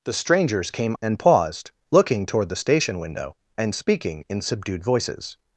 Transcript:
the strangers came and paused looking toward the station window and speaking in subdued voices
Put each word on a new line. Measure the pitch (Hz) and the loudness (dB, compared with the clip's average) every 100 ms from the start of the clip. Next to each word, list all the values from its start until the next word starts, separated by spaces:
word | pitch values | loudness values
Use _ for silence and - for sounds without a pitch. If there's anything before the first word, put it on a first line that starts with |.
the | - | -6
strangers | 113 - 180 160 104 87 | -6 2 2 4 0 -4
came | - 117 113 | -4 -4 -2
and | 110 107 | -2 4
paused | 175 123 80 - - _ _ | 6 6 2 -6 -16 _ _
looking | 175 202 110 95 | 4 4 -2 0
toward | 113 92 | -2 0
the | 92 | -4
station | - 151 131 92 | 2 2 2 -6
window | 80 78 69 - _ - | -8 -8 -10 -12 _ -4
and | 110 | -2
speaking | - - 208 90 78 - | 0 0 0 0 -8 -6
in | 98 | -6
subdued | - 113 101 90 | -4 -6 -4 -4
voices | 95 123 - 62 - - _ | 0 0 -2 -10 -14 -18 _